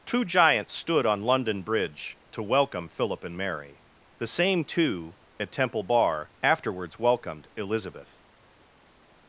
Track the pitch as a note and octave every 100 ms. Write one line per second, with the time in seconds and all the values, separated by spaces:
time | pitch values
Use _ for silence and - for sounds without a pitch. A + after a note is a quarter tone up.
0 | - B3 G3 F3+ D#3+ A#2 - - - D#3+
1 | A2+ G#2 A2 C3 A2+ G2 F2+ A2 F2 D2
2 | - - _ - G#2 C3 C#3 F#2 E2+ -
3 | A2+ F#2 F2+ F2 G2 D#2 C#2+ C#2 _ _
4 | _ _ A#2 - F#3 F#3 D3+ - D#3 F#2
5 | D#2+ - _ - G2+ - B2+ A2+ F#2+ A#2+
6 | G2 D#2 D2+ _ C3+ D#3+ A#2 F#2 F2 -
7 | A#2+ B2 F2+ D#2 - - G2 A2 F#2 D2
8 | C#2+ - _ _ _ _ _ _ _ _
9 | _ _